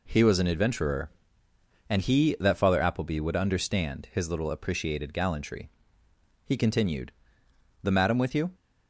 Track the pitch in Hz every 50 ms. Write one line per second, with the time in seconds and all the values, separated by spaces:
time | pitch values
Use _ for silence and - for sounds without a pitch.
0 | _ - - 110 117 113 98 90 90 90 85 80 101 120 117 - 80 71 69 69
1 | 73 - - _ _ _ _ _ _ _ _ _ _ _ _ _ _ - 110 95
2 | 92 123 127 139 151 156 - - 90 98 90 - 104 95 92 73 76 87 - -
3 | 80 80 80 76 76 80 87 90 95 101 95 90 - - - 98 82 71 67 -
4 | - - - 98 87 80 85 80 80 76 73 - - - 90 - - 80 76 73
5 | 73 71 - 85 90 95 80 76 73 - - - - - _ _ _ _ _ _
6 | _ _ _ _ _ _ _ _ _ - 139 120 123 113 - 113 107 90 76 65
7 | 62 - _ _ _ _ _ _ _ _ _ _ _ _ _ _ - 101 95 95
8 | 92 98 117 123 127 123 - 147 156 180 180 _ _ _ _ _ _